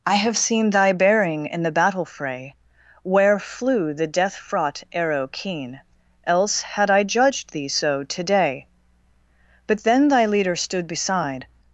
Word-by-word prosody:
I 185 +3 +2
have 220 +3 +1
seen 220 0 +2
Thy 195 -1 +4
bearing 190 -5 +2
in 170 +3 -6
the 165 -1 -1
battle 175 +2 +1
fray 135 -2 -9 0.5
Where 195 +2 +4
flew 230 -6 -3
the 160 +2 -3
death 180 +5 -1
fraught 145 -8 -4
arrow 155 -6 -2
keen, 135 -5 -9 0.4
Else 185 +5 +2
had 205 0 -1
I 200 +1 +5
judged 250 +7 +1
thee 145 -3 -7
so 140 0 -1
to 180 +6 -6
day. 185 - 0 1.0
"But 215 -1 -1
then 255 +6 +4
thy 255 -5 +5
leader 200 -4 0
stood 180 0 -3
beside! 165 -5 -3
185 Hz, 155 wpm, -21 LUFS, 155-205 Hz, 1.0 s, I